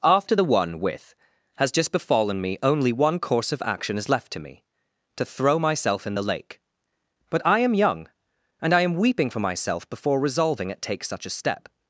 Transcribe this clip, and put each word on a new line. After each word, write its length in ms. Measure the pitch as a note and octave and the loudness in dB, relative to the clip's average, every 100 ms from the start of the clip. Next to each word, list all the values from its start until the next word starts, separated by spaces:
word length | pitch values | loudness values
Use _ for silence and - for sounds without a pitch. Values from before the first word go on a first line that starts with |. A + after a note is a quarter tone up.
"'After 320 | D3+ F#3+ - | 4 2 2
the 120 | G3+ | 2
one 340 | F3 G#2+ F2 E2 | 4 2 2 -2
with 340 | F2+ - - _ _ _ _ | -4 -4 -14 _ _ _ _
has 160 | - C3+ | -2 0
just 200 | D#3 D#3+ | 0 0
befallen 500 | C3+ - A#2+ G#2 G2 | -4 0 2 2 -2
me 160 | F#2 F#2+ | -4 -2
only 300 | C3+ D3+ B2+ | 0 2 0
one 260 | A#2 D3+ E3+ | 2 0 0
course 320 | - A#2 - | -2 -2 -2
of 100 | C#3 | -6
action 360 | - G2+ - G#2 | -4 -6 -4 -4
is 100 | G#2 | 0
left 240 | B2+ - | -2 -2
to 60 | - | -12
me, 240 | C#2+ A#1+ _ _ _ _ _ - | -12 -18 _ _ _ _ _ -8
to 80 | |
throw 340 | B2 - C3+ D#3+ | -8 0 2 2
myself 480 | D#3 D#3 A2 G2+ G#2+ | 0 0 -2 -2 -2
in 80 | |
the 80 | G2+ | -4
lake. 380 | G2+ E2 - - _ _ _ _ _ _ _ | -2 -4 -8 -20 _ _ _ _ _ _ _
But 120 | D#3+ | -2
I 160 | E3+ G#3+ | 2 2
am 140 | B3 | 2
young, 340 | G#3 G3+ E2 D#2+ _ _ _ _ _ | 2 2 0 -10 _ _ _ _ _
and 120 | D#3+ | 2
I 80 | F3 | 2
am 120 | F3+ | 2
weeping 360 | E3+ A#3 B3 C3 | 2 0 0 -2
for 120 | A2 | 0
myself 480 | G2 F2+ - E2+ - | -2 -2 -4 -4 -6
before 320 | A#2 D3 C#3 | -6 0 2
resolving 500 | C#3+ B2+ D#3+ C3 F#2 | 2 0 0 0 -4
at 120 | F#2+ | -6
take 220 | - G2+ | -6 -6
such 220 | - F#2+ F#2+ | -6 -10 -8
a 40 | |
step.' 380 | - C#3+ F#2+ - _ | -4 -4 -4 -10 _